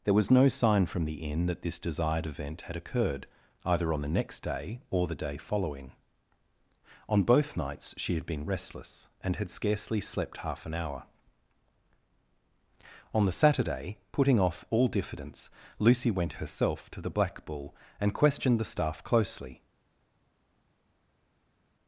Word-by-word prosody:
There 100 - +3
was 105 +2 +4
no 130 +1 +9
sign 105 -8 +4
from 85 -2 -2
the 75 0 -5
inn 80 +4 -1
that 90 -1 -2
this 85 -1 0
desired 80 0 -1
event 75 +1 -7
had 85 - -9
occurred, 85 - -2 0.4
either 85 -2 +1
on 75 - -2
the 70 - -4
next 80 - -1
day 120 +4 -5
or 90 -1 +1
the 85 - -5
day 70 0 -5
following. 75 -8 -4 1.2
On 105 -2 +4
both 145 +7 +4
nights 70 +1 -4
she 90 - 0
had 80 - -4
been 75 -3 -5
restless, - - -2
and 90 -1 -1
had 90 - -4
scarcely 105 +1 +1
slept - - -2
half - - -6
an 80 - -7
hour. 80 -6 -5 2.1
On 110 -2 +4
the 95 - +2
Saturday, 125 - +2
putting 135 -4 +4
off 90 -2 0
all 120 +3 +4
diffidence, 100 -5 -3 0.3
Lucy 120 +2 +5
went 90 -8 -1
herself - - -2
to - - -10
the - - -4
Black - - -1
Bull, 70 -2 -9 0.2
and 105 0 +1
questioned 140 -5 +4
the 110 - -1
staff 80 -4 0
closely. 115 -4 0
90 Hz, 150 wpm, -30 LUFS, 80-110 Hz, 2.1 s, no